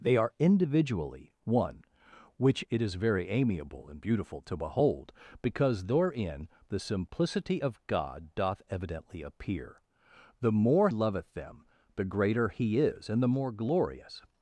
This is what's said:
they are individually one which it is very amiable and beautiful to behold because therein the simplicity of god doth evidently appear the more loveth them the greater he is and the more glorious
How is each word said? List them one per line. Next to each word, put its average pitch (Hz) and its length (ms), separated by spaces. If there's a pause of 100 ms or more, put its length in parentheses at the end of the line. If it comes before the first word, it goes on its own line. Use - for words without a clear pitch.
they 123 160
are 110 220
individually 139 1040
one 90 400 (540)
which 127 340
it 113 100
is 101 140
very 92 340
amiable 78 580
and 76 140
beautiful 98 400
to - 160
behold 80 560 (300)
because 117 420
therein 117 640 (200)
the 98 100
simplicity 165 840
of 135 260
god 78 480
doth 95 360
evidently 85 520
appear 73 600 (580)
the 113 120
more 127 380
loveth 107 440
them - 320 (300)
the 101 80
greater 104 440
he 110 300
is - 300
and 110 120
the 127 80
more 131 220
glorious 113 720 (180)